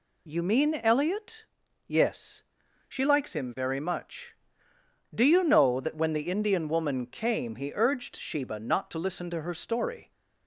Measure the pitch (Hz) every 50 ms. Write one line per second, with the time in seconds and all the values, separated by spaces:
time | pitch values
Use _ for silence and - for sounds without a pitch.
0 | _ _ _ _ _ 160 147 170 170 185 214 262 302 302 311 262 - 220 233 262
1 | 294 311 381 427 _ - - - - _ _ _ _ _ _ _ _ _ 147 160
2 | 143 113 - - - - - - _ _ _ _ _ _ _ _ _ _ - -
3 | 269 294 285 294 277 - - 151 131 123 120 131 131 131 131 139 151 175 175 131
4 | - _ - - - - _ _ _ _ _ _ _ _ _ _ _ _ _ _
5 | _ _ - 151 240 285 320 370 370 320 226 160 143 127 123 131 131 156 - 156
6 | 160 160 156 151 147 165 185 208 208 208 196 175 160 151 156 165 160 151 135 127
7 | 123 120 - - 220 240 226 170 127 113 110 113 139 143 - 190 220 262 285 247
8 | - - - - - - - 151 131 101 110 107 110 120 156 190 - _ - 160
9 | 170 190 185 - 175 175 175 165 147 170 170 - - - 226 240 208 117 85 -
10 | - _ _ _ _ _ _ _ _